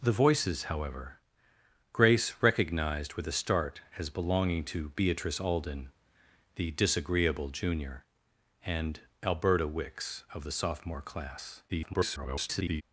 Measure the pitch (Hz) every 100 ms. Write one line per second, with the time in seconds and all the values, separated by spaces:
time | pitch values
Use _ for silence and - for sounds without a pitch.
0 | 120 104 143 151 95 82 - 76 73 65
1 | 67 - _ _ _ _ _ _ _ -
2 | 113 117 - - 117 113 85 80 78 76
3 | 73 - 80 76 - 92 76 - - -
4 | 78 - 87 92 92 85 78 87 76 -
5 | 95 82 82 - 95 85 73 69 65 _
6 | _ _ _ _ _ - 85 78 98 -
7 | 71 87 85 73 71 - 90 82 69 64
8 | _ _ _ _ _ _ - 85 80 78
9 | - _ 98 85 98 87 78 80 78 -
10 | - - - - 71 - 85 80 85 71
11 | - 82 71 - - - _ 85 78 -
12 | 90 - 67 69 - - 90 78 -